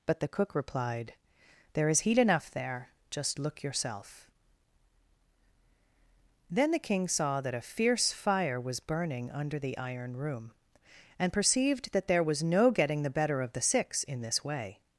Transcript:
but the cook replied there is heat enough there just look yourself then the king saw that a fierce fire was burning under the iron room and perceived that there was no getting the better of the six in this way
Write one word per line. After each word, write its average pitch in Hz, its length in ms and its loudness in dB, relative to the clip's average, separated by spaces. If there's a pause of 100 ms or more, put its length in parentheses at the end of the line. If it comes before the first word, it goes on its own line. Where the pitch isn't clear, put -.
but 160 140 0
the 151 80 -2
cook - 280 -2
replied 120 580 -4 (600)
there 151 160 2
is 156 120 6
heat 226 160 4
enough 208 320 4
there 127 420 -8 (180)
just - 280 -4
look 147 240 -6
yourself - 680 -6 (2250)
then 277 220 2
the 330 80 2
king 185 280 0
saw 139 340 0
that 127 140 -4
a 120 60 -6
fierce - 500 0
fire 180 480 0
was 123 200 -6
burning 156 520 -4
under 147 280 -4
the 135 180 -4
iron 123 400 -8
room 127 360 -6 (640)
and 180 160 0
perceived 254 600 2
that 190 140 0
there 175 160 4
was 156 200 0
no 190 280 6
getting 147 320 2
the 143 60 0
better 147 320 0
of 123 120 -6
the 123 80 -4
six - 420 0
in 127 180 -6
this 113 220 -4
way 127 360 -6 (180)